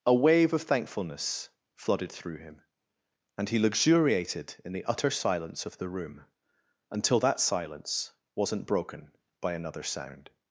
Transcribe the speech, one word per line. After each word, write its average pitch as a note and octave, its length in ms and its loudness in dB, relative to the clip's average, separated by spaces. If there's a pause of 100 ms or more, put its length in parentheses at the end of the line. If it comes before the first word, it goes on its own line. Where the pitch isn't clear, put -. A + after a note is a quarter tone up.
A B2+ 120 6
wave D#3+ 360 6
of D#3+ 120 0
thankfulness - 840 -4 (260)
flooded F#2+ 360 -2
through E2 260 -8
him, D#2 240 -16 (760)
and G#2 120 -2
he A2+ 100 2
luxuriated G#2+ 960 2 (100)
in F#2 80 -8
the F#2 120 -4
utter C3 260 0
silence F2 560 -2
of - 100 -10
the F#2 120 -6
room D#2+ 340 -8 (640)
until G#2+ 300 2
that B2+ 200 2
silence - 760 -4 (220)
wasn't G2+ 300 -2
broken E2+ 460 -2 (300)
by F2+ 120 -2
another E2 300 -6
sound. C#2 480 -10 (180)